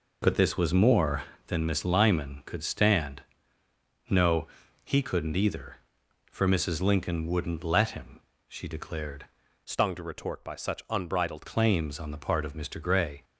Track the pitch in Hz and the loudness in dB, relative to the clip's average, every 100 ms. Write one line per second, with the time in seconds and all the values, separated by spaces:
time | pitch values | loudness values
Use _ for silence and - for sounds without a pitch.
0 | _ _ 92 - 92 - 82 92 113 113 | _ _ 0 4 2 2 2 6 6 6
1 | 76 71 - - - 82 80 80 90 90 | 2 -2 -6 -18 -4 -2 0 -2 0 4
2 | 110 82 71 69 - 82 - - 104 92 | 4 4 -2 -10 -8 -8 -6 2 4 4
3 | 73 67 - _ _ _ _ _ _ _ | 0 -10 -20 _ _ _ _ _ _ _
4 | - 95 87 82 76 - - _ - 139 | 0 4 4 2 -2 -18 -20 _ -2 -2
5 | 135 90 78 80 104 71 69 - _ _ | 0 -2 0 0 0 -2 -12 -18 _ _
6 | _ _ _ - 95 92 95 78 92 98 | _ _ _ -2 2 2 0 0 2 2
7 | 90 82 80 90 85 80 82 90 110 - | 0 -4 0 -2 -2 -4 0 2 2 -4
8 | 69 - _ _ _ - 90 76 - 80 | -12 -18 _ _ _ -12 -8 -8 -6 -6
9 | 76 71 - _ _ _ - - 104 90 | -6 -10 -16 _ _ _ -8 -2 -2 -2
10 | 82 80 90 76 - 73 - 87 - 107 | -8 -6 -6 -6 -10 -8 -6 -8 -4 -4
11 | 85 90 85 78 - - 113 90 78 71 | -2 -2 -2 -4 -4 2 2 2 0 -4
12 | 76 73 - 80 76 73 73 82 78 92 | -6 -6 -2 0 -2 -6 -8 -6 0 0
13 | 80 69 _ | 0 -6 _